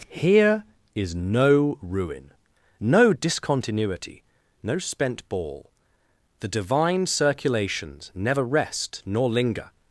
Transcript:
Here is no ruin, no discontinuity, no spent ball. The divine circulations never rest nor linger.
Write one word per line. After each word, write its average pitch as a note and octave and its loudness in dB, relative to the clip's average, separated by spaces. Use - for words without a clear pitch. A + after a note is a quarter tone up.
Here G#3+ 4
is F2+ -4
no C3+ 4
ruin, E2+ -6
no F#3+ 6
discontinuity, A2+ -2
no C3 -4
spent - -4
ball. D2+ -8
The G#2+ -6
divine D#3 0
circulations A2 -2
never B2+ 0
rest - -4
nor A#2 0
linger. A2+ -2